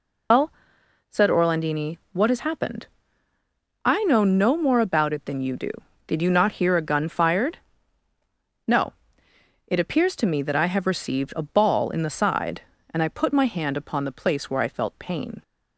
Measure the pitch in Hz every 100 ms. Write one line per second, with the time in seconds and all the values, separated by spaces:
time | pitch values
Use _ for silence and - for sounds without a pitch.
0 | _ _ _ 247 302 _ _ _ _ _
1 | _ - 202 170 170 160 160 156 151 165
2 | _ 180 220 247 302 330 - - - _
3 | _ _ _ _ _ _ _ _ 233 339
4 | 403 226 196 190 208 330 294 247 226 160
5 | 151 151 - 135 131 127 - - _ _
6 | - 156 180 180 208 - 180 180 156 147
7 | 160 - 165 180 277 - _ _ _ _
8 | _ _ _ _ _ _ - 208 - _
9 | _ _ _ _ _ _ _ 175 170 302
10 | 359 - 196 147 143 143 175 196 190 175
11 | - 131 139 - 147 208 208 113 120 160
12 | 156 - 202 - 82 82 - _ _ 165
13 | 160 - - 285 262 165 151 139 - 147
14 | 139 - 190 143 - 135 120 - 110 _
15 | - 175 - - _ _ _